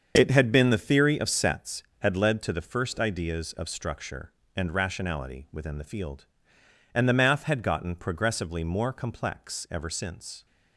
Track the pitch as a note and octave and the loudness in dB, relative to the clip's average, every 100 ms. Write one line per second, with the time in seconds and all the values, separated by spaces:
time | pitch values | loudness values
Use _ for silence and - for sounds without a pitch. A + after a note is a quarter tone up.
0 | _ - B2 C3+ A#2+ A#2+ B2+ A2 - C#3+ | _ 4 6 4 6 4 6 2 4 4
1 | D3 D3+ - - F2+ D2+ - - _ _ | 4 2 -2 0 0 -2 -8 -14 _ _
2 | G2+ F#2 G#2+ A2 - E2 - B2 B2+ - | 0 2 2 2 -2 -4 -4 -4 -4 0
3 | A2+ F2+ E2 E2 D#2+ - D#2+ - E2+ D2 | -2 0 -2 -2 -6 -8 -8 -6 -6 -6
4 | - C2+ - _ _ - F2+ F2+ F#2+ - | -10 -12 -14 _ _ -4 -2 0 0 -2
5 | F#2 D2+ C2 C2 C#2 D#2 D#2 D2 D2 G#2+ | -4 -4 -6 -12 -10 -10 -6 -8 -8 -6
6 | E2 C#2 _ _ _ _ _ _ _ A#2+ | -6 -8 _ _ _ _ _ _ _ 2
7 | B2 B2 C3 D3 - C#3 F#2 D#2 F2 F2 | 4 6 6 4 0 0 2 0 -2 -4
8 | - E2 A2 A2 F2+ E2+ E2 F#2 A#2+ - | -4 0 0 0 -4 -4 -2 0 -2 -2
9 | A#2+ - G#2+ - - - - E2+ E2 - | -8 -4 -6 -6 -10 -12 -6 -6 -6 -6
10 | F#2 - - - _ _ _ | -6 -8 -14 -16 _ _ _